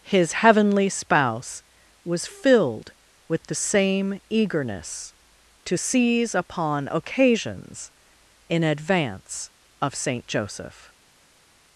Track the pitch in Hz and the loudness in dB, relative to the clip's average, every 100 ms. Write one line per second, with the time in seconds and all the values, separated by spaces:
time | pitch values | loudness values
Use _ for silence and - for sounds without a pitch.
0 | - 196 165 - 226 214 208 202 196 - | 2 2 2 4 6 6 4 2 0 -4
1 | - 165 127 113 - - _ _ _ _ | 0 2 2 -2 -10 -16 _ _ _ _
2 | 175 170 - - 269 240 147 110 - _ | -6 -6 -6 -2 4 4 4 -4 -12 _
3 | _ _ _ 165 - - - 208 196 190 | _ _ _ -6 -4 -6 0 2 2 0
4 | 196 196 _ 220 208 165 127 95 85 - | -4 -8 _ 0 0 -2 -4 -8 -10 -14
5 | - _ _ _ _ _ - 180 - 254 | -16 _ _ _ _ _ -4 -4 0 2
6 | 240 233 233 185 - - 156 147 139 156 | 2 2 0 -2 -4 -4 -2 -2 -2 -4
7 | - - 262 226 117 95 - - - _ | -4 2 4 4 -2 -10 -14 -18 -18 _
8 | _ _ _ _ _ 165 160 147 156 185 | _ _ _ _ _ 0 0 0 0 0
9 | 135 95 - - - _ _ _ 139 - | 0 -8 -14 -14 -14 _ _ _ -6 -4
10 | - 123 - 127 104 - - - - _ | -4 -6 -4 -4 -4 -10 -16 -18 -20 _
11 | _ _ _ _ _ _ _ | _ _ _ _ _ _ _